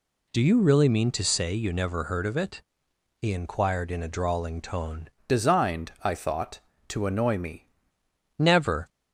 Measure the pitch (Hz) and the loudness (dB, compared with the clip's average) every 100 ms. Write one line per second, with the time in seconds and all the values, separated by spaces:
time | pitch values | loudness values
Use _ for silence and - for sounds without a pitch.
0 | _ _ _ 117 135 240 180 143 147 110 | _ _ _ 2 4 6 6 6 6 4
1 | 120 - 98 - 85 104 107 87 90 85 | 2 0 -2 0 -2 -2 -2 -2 -2 -2
2 | - 87 98 135 190 - _ _ _ _ | -4 -2 -2 -2 -6 -10 _ _ _ _
3 | _ _ 110 92 87 - 95 92 87 85 | _ _ -4 -4 -6 -2 0 0 -4 -6
4 | 85 87 90 87 85 82 - 90 80 80 | -6 -4 -2 -2 -4 -8 -6 -6 -6 -8
5 | 80 _ - 127 120 180 110 82 80 - | -12 _ -2 0 2 2 2 -4 -8 -6
6 | 104 87 - 78 101 - _ _ _ 117 | -4 -4 -4 -4 -6 -12 _ _ _ -4
7 | 101 98 120 101 85 80 _ _ _ _ | -2 0 0 -2 -6 -12 _ _ _ _
8 | _ _ _ - 160 175 135 76 87 _ | _ _ _ 0 4 4 2 -2 -6 _
9 | _ | _